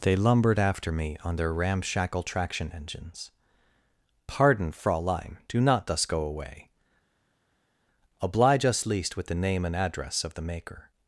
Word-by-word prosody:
They 95 0 +4
lumbered 115 +1 +4
after 95 -4 0
me 80 -1 -4
on 85 -1 -4
their 80 -1 -1
ramshackle 90 +1 -1
traction 85 -2 -4
engines." 85 +1 -12 1.0
Pardon, 135 - +4
Fraulein! 85 +3 -2
Do 120 - 0
not 130 -5 +4
thus 80 -1 +1
go 80 - -2
away! 75 -3 -9 1.5
Oblige 125 +8 +4
us 120 -4 +2
least 100 -5 -2
with - - -6
the 85 - -4
name 95 0 -1
and 85 0 -3
address 95 -3 -2
of 85 - -9
the 85 - -10
maker." 85 -3 -10
90 Hz, 145 wpm, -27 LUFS, 80-100 Hz, 1.5 s, They